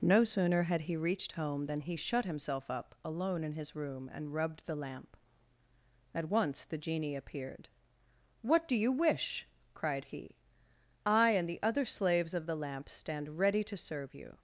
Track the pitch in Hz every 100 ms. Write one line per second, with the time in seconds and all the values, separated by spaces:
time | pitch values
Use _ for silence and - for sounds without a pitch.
0 | 175 208 233 - 175 175 170 170 156 165
1 | 165 185 - - 151 143 143 147 143 165
2 | - 240 196 151 - 135 - 127 - -
3 | 160 165 190 175 156 151 151 151 143 131
4 | 131 - 151 156 160 156 - 151 139 131
5 | - - _ _ _ _ _ _ _ _
6 | _ - 160 214 165 139 - 151 160 160
7 | 151 139 - 143 131 - - _ _ _
8 | _ _ _ _ 220 320 330 240 226 262
9 | 330 156 - - - _ _ - 156 139
10 | - 147 - - _ _ _ _ _ _
11 | 208 220 233 202 170 170 220 233 254 -
12 | 185 175 165 175 160 156 147 139 - -
13 | - 151 147 156 196 208 208 190 - 151
14 | 135 139 123 -